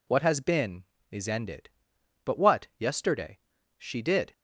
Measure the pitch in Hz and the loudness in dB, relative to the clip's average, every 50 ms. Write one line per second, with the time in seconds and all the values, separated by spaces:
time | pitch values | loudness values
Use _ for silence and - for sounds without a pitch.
0 | _ _ 120 139 151 165 156 139 131 - 170 156 123 101 87 92 - _ _ _ | _ _ 0 2 2 2 0 2 0 0 0 0 0 -2 -6 -12 -16 _ _ _
1 | _ _ - 101 95 110 107 117 117 92 76 - _ - _ _ _ _ _ _ | _ _ -10 -8 -6 -4 -4 -4 -4 -6 -10 -12 _ -20 _ _ _ _ _ _
2 | _ _ _ _ _ - - - 185 208 151 101 - _ _ _ 107 123 147 - | _ _ _ _ _ -4 0 4 6 6 6 4 -2 _ _ _ -4 -2 -2 0
3 | - 190 156 - 85 - - _ _ _ _ _ _ _ _ _ - - - 117 | 0 0 0 0 -4 -10 -12 _ _ _ _ _ _ _ _ _ -14 -8 -8 -4
4 | 113 147 185 180 - - - _ | -2 0 0 0 0 -4 -8 _